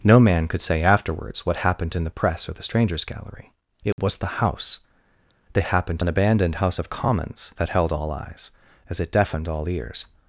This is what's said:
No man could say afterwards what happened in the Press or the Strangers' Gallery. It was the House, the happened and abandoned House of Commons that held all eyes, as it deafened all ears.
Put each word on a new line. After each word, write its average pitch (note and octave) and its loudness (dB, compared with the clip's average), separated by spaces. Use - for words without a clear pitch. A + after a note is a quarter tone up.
No A2 10
man F2+ 6
could - -2
say D#2+ 0
afterwards - 0
what F2 0
happened F2+ -2
in E2+ 0
the D#2+ -6
Press E2+ -2
or D#2+ -10
the - -12
Strangers' G2 0
Gallery. - -14
It - -2
was F#2+ 0
the - -4
House, - -2
the G#2 2
happened F2 -2
and F2 0
abandoned F#2+ 2
House F#2 0
of E2+ -6
Commons - -4
that E2 -2
held E2 2
all D2+ -2
eyes, - -10
as F2+ -4
it E2 -2
deafened E2 0
all D#2 -4
ears. E2 -6